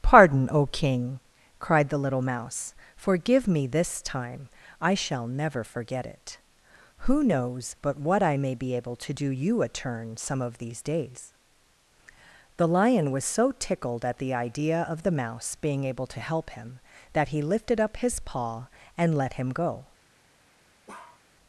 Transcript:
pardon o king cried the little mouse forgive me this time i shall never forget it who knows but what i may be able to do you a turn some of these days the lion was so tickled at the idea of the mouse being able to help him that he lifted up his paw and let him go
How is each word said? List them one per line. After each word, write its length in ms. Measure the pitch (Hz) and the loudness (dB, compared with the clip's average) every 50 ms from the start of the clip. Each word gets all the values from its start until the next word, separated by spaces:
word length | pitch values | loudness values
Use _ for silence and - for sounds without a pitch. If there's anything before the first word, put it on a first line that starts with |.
pardon 480 | - - - 233 196 160 139 135 131 - | 6 10 12 12 12 12 8 2 2 4
o 140 | - 151 143 | 2 2 2
king 540 | 135 - - - 139 131 123 123 123 135 123 _ _ _ _ _ _ _ _ | 2 0 0 0 0 0 0 -2 -4 -8 -10 _ _ _ _ _ _ _ _
cried 300 | - - 170 151 143 139 | 0 4 4 4 4 2
the 80 | 151 | 0
little 260 | 143 139 135 135 131 127 | -2 0 0 0 0 0
mouse 500 | 131 123 120 113 - - - - - - - - - _ | -2 -2 -4 -6 -8 -10 -10 -10 -10 -14 -18 -20 -20 _
forgive 520 | - - 202 190 175 - - 247 269 247 | -6 0 0 0 2 4 4 4 4 4
me 200 | 208 175 151 139 | 4 2 2 0
this 340 | 123 123 156 175 - - - | 2 0 0 0 0 -4 -8
time 480 | - - - 131 123 120 123 135 139 - - - - - - _ | -8 -6 -6 -6 -6 -8 -10 -14 -16 -18 -20 -20 -20 -20 -12 _
i 140 | 160 170 202 | 0 0 0
shall 320 | 190 - - 147 123 117 | 0 0 -4 -4 -4 -4
never 360 | 120 127 139 151 160 139 123 107 | -4 -4 -2 -2 -2 -2 -4 -6
forget 440 | - - 123 117 - 131 127 120 | -4 -8 -8 -6 -6 -6 -6 -6
it 320 | 113 - _ _ - - - _ _ _ _ _ _ - - - - _ - - | -8 -14 _ _ -18 -18 -18 _ _ _ _ _ _ -20 -20 -20 -20 _ -2 2
who 180 | - 262 302 294 | 4 4 4 4
knows 520 | 233 160 131 123 123 123 127 123 - - _ - | 4 2 2 0 -2 -6 -8 -10 -12 -14 _ -4
but 160 | 147 135 147 | -4 -4 -2
what 240 | 143 160 190 208 202 | -2 0 2 2 2
i 120 | 160 143 | 2 2
may 200 | 139 139 131 131 | 0 0 -2 -4
be 200 | 120 135 127 123 | -4 -4 -4 -4
able 200 | 123 120 123 123 | -4 -4 -6 -10
to 180 | - - - | -10 -8 -8
do 180 | 143 - 143 139 | -6 -4 -2 -4
you 320 | 135 127 139 196 240 220 | -2 -2 0 0 2 0
a 60 | 135 | 0
turn 480 | 113 - - - 135 120 113 113 113 113 | -2 -4 -8 -8 -6 -6 -6 -8 -10 -10
some 260 | - - - 147 131 | -10 -8 -6 -4 -4
of 180 | 127 120 117 - | -4 -6 -6 -10
these 220 | 123 117 117 - | -12 -12 -12 -8
days 520 | - 147 151 165 135 139 123 - - - _ _ _ _ _ _ _ _ _ _ _ _ _ _ _ - - - - - - - - _ _ | -6 -4 -2 -2 -4 -6 -10 -18 -20 -20 _ _ _ _ _ _ _ _ _ _ _ _ _ _ _ -20 -20 -20 -20 -20 -20 -20 -20 _ _
the 120 | - 175 | 0 2
lion 440 | 160 170 180 208 240 262 208 156 139 | 4 4 4 4 4 4 4 2 2
was 140 | 135 135 - | 0 -2 -2
so 260 | - - - 233 277 | -2 0 2 2 2
tickled 560 | 269 - - - 190 - - 123 120 120 117 | 0 -4 -4 -4 -4 -4 -2 -6 -4 -2 -4
at 140 | 123 123 - | -4 -4 -4
the 160 | 139 131 131 | -4 -4 -2
idea 480 | 120 120 120 113 147 151 156 160 170 170 | -2 -4 -4 -4 -2 0 0 0 0 0
of 200 | - 165 160 165 | -2 -6 -2 -2
the 80 | 196 | 0
mouse 440 | 170 143 123 113 117 117 - - - | 0 0 -2 -4 -8 -10 -10 -10 -8
being 280 | - - 151 143 139 139 | -4 -2 -2 -2 -2 -2
able 240 | 131 127 127 131 | -4 -4 -6 -8
to 120 | - - 123 | -8 -8 -12
help 320 | 110 - 160 160 - - | -6 -4 -4 -4 -4 -6
him 280 | - 120 110 117 131 127 _ - - - - - - | -14 -14 -14 -14 -16 -18 _ -20 -20 -20 -20 -4 -2
that 160 | 156 147 - | 0 0 0
he 120 | 156 151 | 0 -2
lifted 380 | 143 156 196 220 - - 240 220 | 0 0 0 -2 0 0 0 0
up 180 | 214 208 - | 0 -2 -2
his 220 | - - 247 - - | -2 -2 -2 -2 -4
paw 480 | - - - 131 120 117 113 113 123 - - - - - _ | -8 -6 -6 -4 -4 -4 -6 -8 -12 -16 -20 -20 -20 -16 _
and 200 | - 170 170 160 | 0 2 2 4
let 160 | 143 135 123 - | 2 0 -2 -2
him 160 | - 127 131 | -4 -4 -4
go 380 | 127 - 175 156 110 - 131 - _ _ _ _ _ _ _ _ _ _ _ _ _ _ _ _ _ _ _ - - - - - - _ _ _ _ _ _ | -2 -2 -2 -2 -4 -6 -12 -20 _ _ _ _ _ _ _ _ _ _ _ _ _ _ _ _ _ _ _ -20 -20 -20 -20 -20 -20 _ _ _ _ _ _